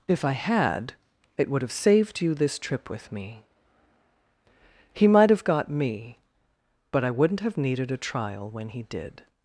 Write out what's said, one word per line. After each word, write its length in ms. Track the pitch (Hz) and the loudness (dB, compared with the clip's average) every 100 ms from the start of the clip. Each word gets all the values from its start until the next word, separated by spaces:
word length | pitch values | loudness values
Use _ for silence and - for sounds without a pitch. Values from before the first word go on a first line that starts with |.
| - | 0
If 160 | 180 | 0
I 100 | 143 | 0
had, 600 | 135 - 226 123 73 120 - _ _ _ - | -2 0 2 2 -2 -8 -14 _ _ _ -4
it 120 | 135 | 0
would 120 | 139 | 0
have 120 | 127 | -2
saved 500 | - 214 208 214 - | 0 4 6 4 -2
you 120 | 170 | -2
this 240 | 147 147 - | 0 -2 -2
trip 320 | - 135 - | -6 -6 -6
with 220 | 110 - | -12 -10
me. 320 | 107 98 113 _ _ _ _ _ _ _ _ _ _ _ _ _ _ _ | -12 -10 -16 _ _ _ _ _ _ _ _ _ _ _ _ _ _ _
He 140 | - 208 | 2 6
might 240 | 208 214 | 8 6
have 140 | 214 | 4
got 260 | - 156 - | 2 -2 -2
me, 480 | 147 135 107 117 123 _ _ _ _ _ _ _ | -4 -2 -4 -12 -20 _ _ _ _ _ _ _
but 140 | 139 | -2
I 80 | 123 | 0
wouldn't 300 | 120 165 196 | 2 0 0
have 160 | 220 208 | -4 -2
needed 340 | 135 127 127 | -2 -2 -4
a 60 | 131 | -6
trial 520 | - 131 104 101 104 | -6 -6 -6 -8 -10
when 200 | 113 110 | -10 -10
he 160 | 120 | -10
did." 420 | 110 90 80 - _ _ | -10 -10 -10 -16 _ _